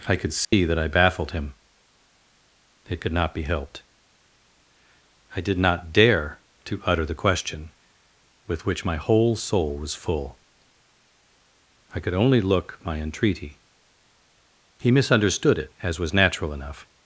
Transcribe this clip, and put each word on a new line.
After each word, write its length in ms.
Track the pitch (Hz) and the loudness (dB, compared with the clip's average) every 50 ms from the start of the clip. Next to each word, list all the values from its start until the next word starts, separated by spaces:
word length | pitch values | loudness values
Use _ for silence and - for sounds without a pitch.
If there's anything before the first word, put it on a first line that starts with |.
| - | 0
I 80 | - 95 | -2 -2
could 180 | 90 - 87 - | -2 -2 -6 -4
see 320 | - - _ - 101 87 | -4 -2 _ 2 2 4
that 140 | 80 82 80 | 2 2 0
I 80 | 78 | 0
baffled 440 | 76 73 90 90 92 - - 80 - | 2 4 6 4 4 4 0 -6 -4
him. 220 | - 82 71 71 - _ _ _ _ _ _ _ _ _ _ _ _ _ _ _ _ _ _ _ _ _ _ _ _ _ _ - | -4 -6 -6 -6 -10 _ _ _ _ _ _ _ _ _ _ _ _ _ _ _ _ _ _ _ _ _ _ _ _ _ _ -10
It 120 | 90 82 | -10 -6
could 120 | - 90 82 | -4 -2 0
not 200 | 85 85 80 - | 0 0 0 -2
be 100 | 82 78 | -6 -4
helped. 400 | 71 85 73 67 - - - _ _ _ _ _ _ _ _ _ _ _ _ _ _ _ _ _ _ _ _ _ _ _ _ _ _ _ _ _ _ - | -2 -4 -4 -4 -10 -16 -20 _ _ _ _ _ _ _ _ _ _ _ _ _ _ _ _ _ _ _ _ _ _ _ _ _ _ _ _ _ _ -10
I 60 | 98 | -6
did 160 | 85 101 98 | -2 -2 0
not 360 | 90 92 90 87 82 85 82 80 | 2 2 2 2 0 -4 0 6
dare 460 | 104 110 120 107 82 76 73 - - _ _ _ _ _ | 6 6 6 6 2 -2 -6 -10 -16 _ _ _ _ _
to 160 | - 104 98 - | -10 -10 -6 0
utter 200 | 92 87 82 80 | 0 0 0 0
the 100 | 76 80 | -4 -6
question 560 | - - 101 92 - - - - 78 78 80 _ _ _ _ _ _ _ _ _ _ _ _ _ _ _ | 0 0 0 0 0 -4 -8 -10 -12 -14 -16 _ _ _ _ _ _ _ _ _ _ _ _ _ _ _
with 180 | - 85 80 - | -8 -8 -4 -2
which 200 | 101 90 - - | -4 -4 -2 -4
my 120 | 90 82 | -4 -4
whole 380 | 76 - - 110 110 113 117 117 | -4 0 2 4 4 4 2 0
soul 420 | - - - - 95 80 73 71 | -2 -4 -2 -2 -2 -2 -2 -6
was 180 | 71 76 73 - | -8 -8 -10 -10
full. 420 | - - - 85 73 69 69 - _ _ _ _ _ _ _ _ _ _ _ _ _ _ _ _ _ _ _ _ _ _ _ _ _ _ _ _ _ _ _ - | -8 -6 -4 -4 -4 -4 -8 -14 _ _ _ _ _ _ _ _ _ _ _ _ _ _ _ _ _ _ _ _ _ _ _ _ _ _ _ _ _ _ _ -12
I 60 | 87 | -8
could 140 | - 92 87 | -6 -4 0
only 280 | 92 113 135 131 117 | 2 2 4 4 2
look 380 | 92 95 95 90 - - - - - | 2 2 0 0 0 -4 -20 -10 -8
my 160 | 87 78 78 | -6 -6 -4
entreaty. 600 | 78 78 76 - 117 107 90 - 73 73 76 _ _ _ _ _ _ _ _ _ _ _ _ _ _ _ _ _ _ _ _ _ _ _ _ | -6 -6 -4 0 0 0 0 -2 -8 -16 -16 _ _ _ _ _ _ _ _ _ _ _ _ _ _ _ _ _ _ _ _ _ _ _ _
He 140 | _ - 123 | _ 0 2
misunderstood 680 | 123 139 127 - 131 110 104 95 - - - 151 117 | 4 4 4 4 2 4 4 2 0 2 2 2 2
it, 160 | 82 71 - _ _ - | 2 -2 -10 _ _ -6
as 160 | 90 82 - | -6 -4 -4
was 140 | 87 78 95 | -4 0 4
natural 380 | 98 95 90 - - - 78 | 4 4 4 2 -2 -8 -8
enough. 360 | 73 73 67 69 71 - - _ _ _ _ | -8 -10 -10 -12 -14 -16 -20 _ _ _ _